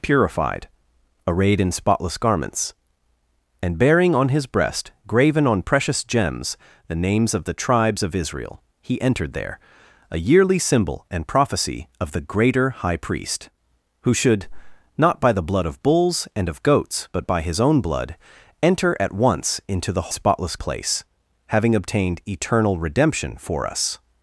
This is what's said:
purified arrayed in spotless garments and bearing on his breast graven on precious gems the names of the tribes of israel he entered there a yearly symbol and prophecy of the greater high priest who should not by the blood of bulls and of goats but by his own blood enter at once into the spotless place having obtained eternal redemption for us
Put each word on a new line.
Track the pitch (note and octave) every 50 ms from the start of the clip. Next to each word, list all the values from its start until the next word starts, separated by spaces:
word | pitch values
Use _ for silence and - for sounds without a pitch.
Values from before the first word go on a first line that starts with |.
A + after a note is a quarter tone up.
purified | - - C#3+ C3+ A2 F2+ - - D2+ A#1 G1+ G1+ - _ _ _ _ _ _ _ _ _ _ _ _
arrayed | F#2 E2+ F2+ G2 G2+ G#2 G2
in | G2 F#2
spotless | F2+ - - G#2 G2+ - - F2 -
garments | - - A2+ G#2 E2 C2 G1+ - - - - - _ _ _ _ _ _ _ _ _ _ _ _ _ _ _ _ _
and | - F2 E2+ D#2+
bearing | A#2+ C#3+ D#3+ F3 F3+ F3+ D#3+
on | B2 C3+ C3
his | C3+ D3+ C3+
breast | - - G2+ D2+ A1 - - - - _ _ _
graven | - G#2+ A#2 C#3 D#3 D3 D#3 D3
on | C3 A2 F#2
precious | F2 - C#3+ C#3 - - C#3 - -
gems | - - A#2 G2 D#2 B1+ A#1+ - - - _ - - _ _ _ -
the | E2+
names | E2 F2 F#2+ G#2 G#2+ A2+ G#2+ -
of | F#2 D#2+
the | -
tribes | E2 - - - - A#2 A2+ A2 G#2+ -
of | G#2+ E2+ D#2
israel | F#2 D#2+ - D2+ C2+ A1+ G1+ - - _ _ _ _
he | _ - B2+ -
entered | A#2 C3 B2 - F#2+ C#2 -
there | C2+ G#1 G1+ - _ _ _ - - - - _ _ _ _
a | - E2+
yearly | E2 G#2 D#3 F#3 G3 F#3+ F#3+ F3
symbol | - - D3 A#2+ G2 D#2 C2+ - _ _
and | - E2+ D#2+
prophecy | - - C3+ C#3 - - - - - B1 A#1 - _ _ _
of | - D2+
the | D#2+ F2
greater | C#2+ - - G2+ A2+ C3 B2+ C3 C3 C3+
high | B2 - - F2+ F2
priest | D#2+ - - F#2+ C2 G1+ - - - - - _ _ _ _ _ _ _ _ _ _
who | _ B2+ A#2
should | - - C3 A2 G2+ - - - - - - - - _ _ _
not | - D3 F3 - _
by | - B2 G#2+
the | F#2+
blood | E2 D2+ G2 F#2+ F2
of | E2 D2+ _
bulls | - C3+ D#3 E3+ F3 F3+ E3+ - - - _
and | G#2+ F#2 E2+
of | D2+ -
goats | - C#3+ D3 A2 - _ - - - -
but | - F2+ -
by | - F#2 E2+
his | D#2 F2 D#2+ G2+
own | A#2 C#3+ D#3+ C#3
blood | - E2+ D2 B1+ B1 B1+ D#2 _ _ - - - - _ _ _
enter | - E3+ F#3+ - - F3 - -
at | G2 -
once | - G2 A#2 B2+ F#2 - - - - - _ -
into | G2+ F#2 - -
the | F2+ F#2 F2+ -
spotless | - - - G#2 - - F#2 E2+ -
place | - - D#2 C2 - - - - - - _ _ _ _ _ _ _ _
having | - - A2 G#2 A#2 A2+
obtained | G#2+ F2 - - G#2 F#2+ F2+ F2 - _
eternal | - G2+ - - - A#2+ A2+ A2 G#2 F#2+
redemption | E2 E2 E2 D2+ A#2+ D3 D#3+ - - - C2+ A1
for | - - - E2+ C#2+ A#1
us | G1+ - - - - - - _ _ _ _